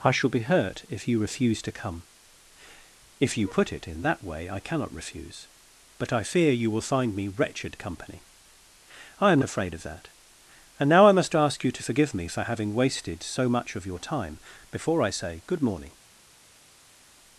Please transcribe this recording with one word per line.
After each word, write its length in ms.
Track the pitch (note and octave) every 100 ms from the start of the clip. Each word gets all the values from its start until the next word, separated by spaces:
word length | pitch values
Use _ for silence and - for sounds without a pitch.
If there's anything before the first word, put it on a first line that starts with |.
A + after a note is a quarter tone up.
I 80 | C3+
shall 180 | C3 B2+
be 120 | B2+
hurt 420 | A#2 F3+ G2 - -
if 180 | G2+ -
you 120 | A#2
refuse 420 | G#2 - B2 G#2+
to 100 | -
come." 340 | - G#2+ E2+ - - - - - - - - - - - -
"If 180 | C3 -
you 100 | G2+
put 240 | - G3+
it 160 | C#2+ -
in 140 | E2
that 220 | C#3+ E3
way, 260 | F2+ D#2 F2
I 100 | G2
cannot 320 | - E3 F#2+
refuse; 560 | D2+ - - D2 - - - - - - -
but 120 | B2
I 120 | A#2+
fear 280 | G2 F3+ D#3+
you 200 | B2 A2+
will 180 | A2 -
find 260 | C3+ B2+
me 120 | G2+ G2+
wretched 500 | G2 C3+ - - -
company." 460 | G2+ E2+ - - - - - - - - - - - -
"I 120 | G3
am 80 | D3+
afraid 320 | A2+ - F#2
of 80 | E2
that. 280 | D#2+ D#2+ - - - - - - - -
And 100 | C#3+
now 200 | E3+ G#3
I 40 |
must 220 | F#3 -
ask 300 | D#3+ D3 -
you 80 | B2+
to 100 | -
forgive 320 | - B2 D3
me 140 | F#2+ E2+
for 160 | -
having 280 | F#2+ A2+ G#2
wasted 520 | G#2+ C3 - - E2+
so 240 | - - B2+
much 260 | A#2+ -
of 100 | G#2
your 140 | F#2 F2
time, 400 | - D3 E2+ D#2 - - -
before 320 | A2 - E3
I 80 | A2
say 320 | - F2+ E2 -
good 140 | F3
morning." 300 | B2+ F2 C#2+ - - - - - - - - - - - - - -